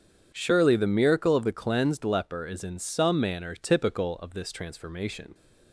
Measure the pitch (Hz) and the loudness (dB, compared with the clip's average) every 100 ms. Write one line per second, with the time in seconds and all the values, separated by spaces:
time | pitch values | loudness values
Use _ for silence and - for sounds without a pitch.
0 | _ _ _ - - 175 160 113 101 104 | _ _ _ -8 2 4 6 4 4 4
1 | 135 160 170 147 113 - 117 117 139 147 | 4 4 4 2 2 -2 -2 0 0 0
2 | 107 101 - 87 82 92 92 90 - - | -2 -2 -2 -8 -8 -8 -8 -8 -6 0
3 | 165 175 104 87 87 85 - 170 104 - | 2 2 0 -2 -8 -10 0 2 2 0
4 | 90 85 87 92 87 - 85 - 82 85 | -4 -4 -10 -10 -10 -10 -12 -10 -12 -6
5 | 104 - 73 - _ _ _ | -6 -8 -16 -20 _ _ _